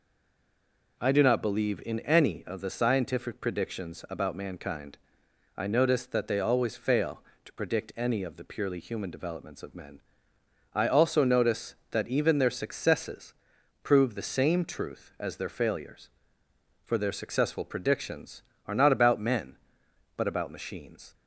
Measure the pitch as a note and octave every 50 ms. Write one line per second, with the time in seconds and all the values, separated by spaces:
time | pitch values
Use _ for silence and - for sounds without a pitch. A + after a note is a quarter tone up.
0 | _ _ _ _ _ _ _ _ _ _ _ _ _ _ _ _ _ _ _ _
1 | A#2 C3 C#3 C#3+ C#3+ C3 A#2+ F2+ - G#2+ G2+ G#2 G#2 G#2 G2+ - - A2+ A2+ A2+
2 | - - D#3 E3+ D#3 G#2+ E2 D#2+ - - F#2 F#2 F#2 F#2+ - - A#2+ A#2+ C3 C3+
3 | B2 - C3 B2 - B2 A2+ _ - B2 F#2+ G2+ F#2+ - - - F2+ E2 E2+ -
4 | - - - - G2 F#2+ D2+ F#2 G2 G2 F#2 F2 - G2+ E2 D2+ C#2+ C#2+ - _
5 | _ _ _ _ _ _ _ _ _ _ _ - F#2+ G2+ G#2 A#2+ C3 B2 B2+ B2
6 | - _ - A2 G#2 - G#2 G2+ F#2+ G#2 B2 B2+ B2 A2+ - - - - B2+ A2+
7 | F#2 D2 D#2 - _ - _ _ _ - _ - G#2+ F2 A2+ G#2+ - - - A2+
8 | A#2+ B2 A#2+ G2+ F#2+ E2+ D#2 E2+ E2+ _ - - G2+ G2 F2+ F2 - - A#2 A2
9 | G2+ F2+ D#2+ D#2 F2+ F2 E2 D2 - D#2 D2 - - D2 - F2 D2+ C#2+ C#2+ C#2+
10 | _ _ _ _ _ _ _ _ _ _ _ _ _ _ _ G#2 A2+ A#2 B2+ C#3+
11 | E3 D#3 - D#3+ C#3 B2+ B2 B2 A#2+ A#2 A2 - - - - _ _ _ - A2+
12 | G2+ A2 B2 C#3+ D3 D#3+ D3+ C#3+ C3+ B2 - - A2 - - - - E3+ D#3+ -
13 | - - - - - - _ _ _ _ _ _ _ _ _ _ _ - D3 C#3
14 | C3+ A#2+ G#2 G2+ - - - - C3 D3+ F3 F3+ F3 - - - F#2+ D2 C#2 -
15 | - - _ _ G2+ G2 E2+ - F#2+ F2 - - A#2+ A2+ G2 D#2+ D2 D#2 D#2 -
16 | - _ _ _ _ _ _ _ _ _ _ _ _ _ _ _ _ - A#2+ G#2
17 | G#2 G2+ F#2 - G#2+ - - - A#2+ - - - F2 - - G2 F#2 C3+ C#3 -
18 | - - F2 D2 - - - - _ _ _ _ _ - G#2 A2+ C3+ D3 C3+ A2
19 | B2 A#2+ A#2 - G#2 A2+ B2+ G#2+ C2+ C2 - _ _ _ _ _ _ _ _ _
20 | _ _ _ - A2+ G2+ E2+ F2+ E2+ C#2+ D#2 E2+ - - G#2 E2+ D2 C#2+ - -
21 | - - _ _ _